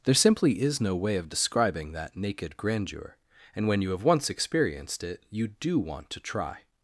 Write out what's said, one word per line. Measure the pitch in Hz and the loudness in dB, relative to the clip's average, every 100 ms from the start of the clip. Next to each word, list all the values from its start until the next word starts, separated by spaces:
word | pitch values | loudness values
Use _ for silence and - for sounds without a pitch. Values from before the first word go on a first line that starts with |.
There | - | 4
simply | 131 220 220 165 98 | 6 6 6 4 4
is | 139 143 | 0 0
no | 107 | 0
way | 92 104 98 | 0 0 -2
of | 80 | -2
describing | - - 117 113 82 78 | -2 0 2 2 0 -8
that | 80 80 | -8 -8
naked | - 101 98 82 - | -6 -6 -6 -10 -4
grandeur, | 101 110 98 71 - - _ _ - | -2 -2 -4 -8 -14 -18 _ _ -14
and | - 107 | -2 0
when | 101 | 2
you | 95 | 0
have | 92 | 0
once | 127 160 - | 4 2 0
experienced | - - 160 113 71 76 - | -4 -2 0 0 -2 -10 -8
it | 87 90 _ | -8 -10 _
you | 107 113 | -6 -6
do | 104 156 170 | -4 -2 -2
want | 80 73 - | -2 -8 -10
to | - | -12
try. | - 107 76 - _ _ | -6 -6 -6 -8 _ _